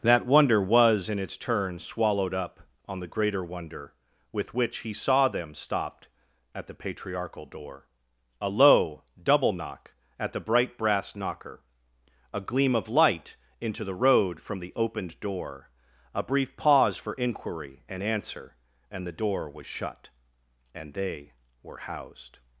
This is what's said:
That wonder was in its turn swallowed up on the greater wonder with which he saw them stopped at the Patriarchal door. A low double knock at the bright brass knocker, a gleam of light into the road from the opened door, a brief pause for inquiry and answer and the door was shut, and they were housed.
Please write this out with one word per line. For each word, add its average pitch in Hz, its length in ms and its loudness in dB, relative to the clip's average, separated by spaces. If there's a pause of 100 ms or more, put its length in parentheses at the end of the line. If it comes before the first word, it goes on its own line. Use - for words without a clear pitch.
That 117 240 4
wonder 123 360 6
was 107 480 4
in 104 100 -2
its 95 180 -6
turn 98 420 -4
swallowed 101 540 0
up 92 280 -6 (260)
on 95 120 -6
the 90 80 -6
greater 98 360 -2
wonder 82 500 -10 (380)
with 104 220 -4
which 120 260 -2
he 110 140 -8
saw 135 340 2
them 87 260 -4
stopped - 540 -6 (480)
at 98 120 -10
the 98 60 -14
Patriarchal 90 720 -8
door. 69 420 -14 (520)
A 101 100 -2
low 101 540 6 (180)
double 139 320 4
knock 76 400 -8 (260)
at 107 140 -4
the 104 60 -4
bright 113 380 0
brass 104 380 0
knocker, 87 460 -8 (720)
a 104 80 -4
gleam 127 340 2
of 107 140 0
light 120 460 2 (240)
into 110 240 -6
the 95 120 -4
road 104 440 4
from 98 200 -6
the 90 160 -10
opened 107 440 -4
door, 82 500 -6 (460)
a 101 80 0
brief 135 340 -2
pause 131 400 4
for - 160 -8
inquiry 85 760 -6
and 95 140 -8
answer 104 540 -6 (360)
and 92 160 -6
the 85 60 -8
door 92 360 -2
was 73 160 -14
shut, - 440 -10 (680)
and 78 180 -12
they 85 380 -6 (320)
were 78 140 -12
housed. - 640 -12 (220)